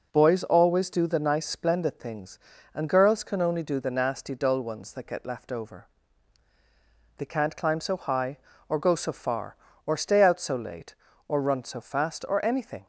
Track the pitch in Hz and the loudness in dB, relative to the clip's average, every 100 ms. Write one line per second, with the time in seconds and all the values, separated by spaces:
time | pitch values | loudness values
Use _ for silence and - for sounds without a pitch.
0 | _ 151 156 185 - 170 175 175 190 180 | _ 6 6 4 4 4 6 4 0 -2
1 | 170 165 151 151 - - 165 175 160 - | 0 0 0 -2 -4 -4 -2 0 -2 -6
2 | 123 110 92 - - - - - 156 185 | -10 -10 -12 -20 -20 -20 -14 -8 2 6
3 | 202 220 - 196 175 170 156 139 131 127 | 6 4 -4 -2 0 0 -2 -2 -2 0
4 | 131 131 - 131 131 131 113 110 - - | 0 -2 -10 -2 0 0 -2 -8 -10 -14
5 | - 113 123 123 - 123 107 92 - _ | -10 -2 -2 -2 -6 -8 -8 -14 -20 _
6 | _ _ _ _ _ _ _ _ _ _ | _ _ _ _ _ _ _ _ _ _
7 | _ - 143 156 151 - 156 160 - 190 | _ -12 -6 -2 -2 0 -2 -2 -4 -6
8 | - 131 127 147 _ - _ 156 180 170 | -2 -2 -2 -8 _ -20 _ 0 2 0
9 | - - - 113 101 - _ _ - 156 | -2 -6 -4 -4 -6 -16 _ _ -6 -6
10 | - 202 190 175 - 127 104 85 - _ | 2 6 6 4 -4 -4 -6 -12 -16 _
11 | _ _ - 147 139 131 - 123 - 139 | _ _ -4 -2 0 -2 -4 -12 -6 -4
12 | 160 - - 202 226 262 - 98 | -4 -6 -4 -2 0 -2 -6 -12